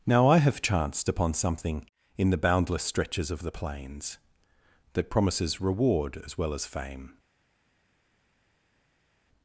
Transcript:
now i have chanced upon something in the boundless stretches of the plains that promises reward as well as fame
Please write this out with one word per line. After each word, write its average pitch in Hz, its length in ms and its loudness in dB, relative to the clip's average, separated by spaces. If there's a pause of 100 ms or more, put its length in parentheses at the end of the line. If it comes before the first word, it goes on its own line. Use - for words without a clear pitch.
now 123 220 6
i 160 120 8
have 143 220 2
chanced 80 460 0
upon 85 260 0
something 80 520 -2 (320)
in 95 140 4
the 92 60 2
boundless 87 460 2
stretches - 480 -4
of 82 120 -8
the 82 80 -6
plains 71 680 -10 (760)
that 87 160 -2
promises 90 520 0
reward 95 640 0
as - 120 -12
well 78 160 -2
as 69 120 -6
fame 67 480 -12 (2250)